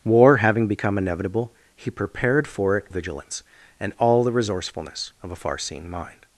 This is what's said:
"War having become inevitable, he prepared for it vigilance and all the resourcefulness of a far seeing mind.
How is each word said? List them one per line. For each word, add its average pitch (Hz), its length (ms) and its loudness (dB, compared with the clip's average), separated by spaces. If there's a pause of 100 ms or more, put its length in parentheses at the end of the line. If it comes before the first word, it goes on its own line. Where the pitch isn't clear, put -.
"War 120 340 8
having 110 300 2
become 101 300 -2
inevitable, 95 560 -4 (220)
he - 160 -10
prepared 131 560 -2
for 98 300 -2
it 101 100 -6
vigilance 87 540 -10 (380)
and 98 180 -8
all 120 260 4
the 120 80 0
resourcefulness 95 800 -6 (100)
of 87 100 -12
a - 40 -10
far 71 220 -6
seeing 78 320 -12
mind. 87 360 -14 (120)